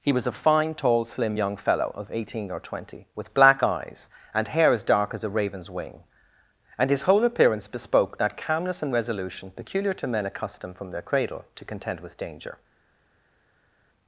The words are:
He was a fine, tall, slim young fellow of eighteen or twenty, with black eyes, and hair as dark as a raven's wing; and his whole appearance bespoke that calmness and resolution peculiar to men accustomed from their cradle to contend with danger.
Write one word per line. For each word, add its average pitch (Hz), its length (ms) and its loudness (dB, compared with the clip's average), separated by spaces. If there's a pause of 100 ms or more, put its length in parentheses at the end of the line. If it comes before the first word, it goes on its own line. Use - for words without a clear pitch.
He 143 100 2
was 123 120 2
a 123 60 2
fine, 156 420 2
tall, 117 320 2
slim 110 320 -2
young 101 220 0
fellow 80 360 0
of - 180 -10
eighteen 107 400 -6
or 85 100 -4
twenty, - 440 -10 (120)
with - 180 -10
black 135 300 8
eyes, - 440 -2 (240)
and 110 140 0
hair 156 260 4
as 110 120 0
dark 104 280 2
as 110 120 -6
a 104 60 -2
raven's 98 420 -4
wing; 85 320 -10 (760)
and 127 100 2
his 139 140 2
whole 202 220 6
appearance 131 420 4
bespoke 117 540 0
that 104 180 0
calmness 175 460 -4
and 139 80 -2
resolution 101 580 -4
peculiar 196 440 -4
to 185 120 -6
men 113 180 -2
accustomed 95 520 -8
from 92 160 -10
their 87 100 -8
cradle 117 440 -2 (100)
to - 80 -16
contend 98 360 -8
with 87 160 -14
danger. 80 420 -10 (1500)